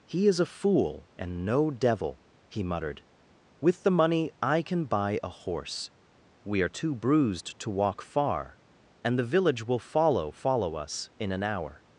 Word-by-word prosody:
"He 185 Hz, +6 st, +1 dB
is 195 Hz, -3 st, +5 dB
a 175 Hz, -, +5 dB
fool, 195 Hz, +4 st, +1 dB
and 90 Hz, -1 st, -7 dB
no 145 Hz, +9 st, +3 dB
devil," 120 Hz, -5 st, 0 dB, 0.3 s
he 105 Hz, -, -5 dB
muttered. 85 Hz, -5 st, -5 dB, 0.5 s
"With 175 Hz, +4 st, +3 dB
the 200 Hz, -, +5 dB
money 160 Hz, -2 st, +4 dB
I 155 Hz, +4 st, +3 dB
can 175 Hz, -2 st, -1 dB
buy 105 Hz, -4 st, 0 dB
a -, -, -5 dB
horse. -, -, -6 dB, 0.5 s
We 100 Hz, -1 st, 0 dB
are 85 Hz, -, +2 dB
too 160 Hz, -3 st, -3 dB
bruised 120 Hz, -, +1 dB
to -, -, -6 dB
walk 100 Hz, -1 st, 0 dB
far, 145 Hz, -2 st, -2 dB, 0.4 s
and 120 Hz, +2 st, +1 dB
the 120 Hz, -2 st, 0 dB
village 150 Hz, -9 st, +3 dB
will 125 Hz, +1 st, 0 dB
follow 155 Hz, -, +2 dB
follow 130 Hz, -, 0 dB
us 75 Hz, -2 st, -6 dB
in 105 Hz, -3 st, -3 dB
an 95 Hz, +1 st, -3 dB
hour." 105 Hz, -3 st, -4 dB
125 Hz, 170 wpm, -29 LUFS, 100-160 Hz, 0.5 s, is